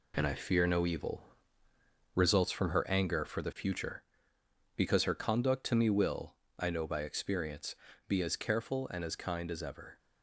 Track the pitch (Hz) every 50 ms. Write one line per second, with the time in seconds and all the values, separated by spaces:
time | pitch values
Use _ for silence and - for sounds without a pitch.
0 | _ _ - - 76 73 - - - - 92 87 87 87 87 87 87 87 85 76
1 | - - - - - - - _ _ _ _ _ _ _ _ _ _ _ _ _
2 | _ _ _ 92 92 90 - 95 90 - - - 98 85 80 87 - - 95 95
3 | 98 85 82 78 76 - - - 82 87 - - - 95 - - - - - -
4 | _ _ _ _ _ _ _ _ _ _ _ _ _ _ _ - 92 - 107 92
5 | - - - - - - 110 120 120 135 131 - - - 123 117 117 110 101 101
6 | 95 80 73 - - - _ _ _ _ _ - 90 90 85 82 80 78 82 76
7 | 76 76 - - - - 98 90 80 78 73 73 - - - _ - - - _
8 | _ _ 101 92 87 82 - - - - 110 113 - - 135 131 131 - - 87
9 | 85 82 - - - 95 87 85 87 85 85 82 87 71 71 - - - - _
10 | _ _ _ _